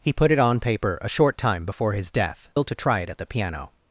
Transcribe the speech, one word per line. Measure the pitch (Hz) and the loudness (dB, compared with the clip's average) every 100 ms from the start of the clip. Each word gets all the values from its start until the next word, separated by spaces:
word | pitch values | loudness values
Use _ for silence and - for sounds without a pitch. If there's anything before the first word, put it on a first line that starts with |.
He | 151 | -2
put | - 156 | 2 4
it | 151 | 6
on | 120 120 | 4 2
paper | 120 107 104 87 | 0 -2 -2 -2
a | 110 | -4
short | - 143 - | 2 2 2
time | 123 90 | -2 -2
before | 85 - 110 | -6 -2 -2
his | 101 92 | -2 -2
death, | 123 90 - - | -2 -2 -4 -6
ill | - | -4
to | 143 - | -2 -2
try | 139 107 | 0 0
it | 87 | -4
at | 80 | -8
the | 85 | -6
piano. | 117 92 78 - _ _ | -4 -4 -6 -12 _ _